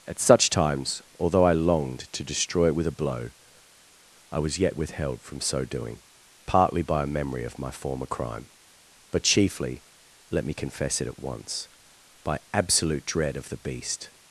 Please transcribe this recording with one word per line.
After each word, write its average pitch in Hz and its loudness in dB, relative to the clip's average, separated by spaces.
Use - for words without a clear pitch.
At 87 -8
such - 8
times, 73 0
although 87 4
I 87 6
longed 80 0
to - -8
destroy 78 0
it 78 2
with 80 0
a 80 -2
blow, 65 -6
I - -2
was 78 -2
yet 92 0
withheld 73 -6
from - -12
so 65 -2
doing, 60 -8
partly 90 4
by 76 0
a 73 -2
memory 65 -4
of 58 -10
my 67 -6
former 65 -6
crime, 58 -8
but 87 0
chiefly, 73 2
let 82 -2
me 76 -4
confess - -4
it 60 -4
at - -12
once, 62 -10
by 76 -2
absolute 85 0
dread 76 -2
of 67 -10
the - -10
beast. - -10